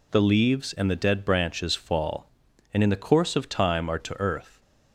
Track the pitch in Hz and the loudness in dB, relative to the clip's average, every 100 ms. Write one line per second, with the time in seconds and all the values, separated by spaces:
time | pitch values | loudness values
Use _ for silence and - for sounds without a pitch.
0 | _ 107 104 104 120 131 - - 98 90 | _ 2 4 4 4 0 -4 -2 -2 0
1 | 101 101 98 92 85 - 85 - - 82 | 0 0 0 0 0 -4 -6 -6 -2 -2
2 | 78 - - _ _ _ _ 101 104 98 | -2 -6 -12 _ _ _ _ 2 2 0
3 | - 156 175 147 - - 95 82 82 82 | 2 0 2 -4 -6 -2 0 0 -2 -6
4 | - - 98 76 - _ _ _ _ | -8 -4 -4 -4 -10 _ _ _ _